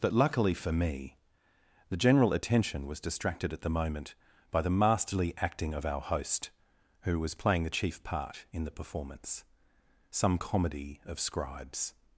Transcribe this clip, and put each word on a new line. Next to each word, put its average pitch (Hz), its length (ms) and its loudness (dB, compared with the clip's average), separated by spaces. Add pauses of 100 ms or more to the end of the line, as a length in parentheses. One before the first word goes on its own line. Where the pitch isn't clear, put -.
But 95 120 2
luckily 113 400 4
for 85 200 -4
me 73 440 -2 (720)
the 92 80 -2
general 123 360 6
attention 85 540 2
was 76 120 -6
distracted 82 540 -4
at 78 80 -10
the 85 80 -2
moment 80 460 -2 (340)
by 80 120 2
the 87 80 0
masterly 98 680 2
acting 82 360 -2
of 76 120 -4
our 71 160 -2
host, - 480 -2 (520)
who 85 180 0
was 80 160 -2
playing 90 280 2
the 80 60 -2
chief - 320 -2
part - 500 -6
in 82 120 -4
the 76 80 -4
performance, - 720 -10 (680)
some 92 280 2
comedy 76 720 -2
of - 140 -8
Scribe's. 69 760 -6 (220)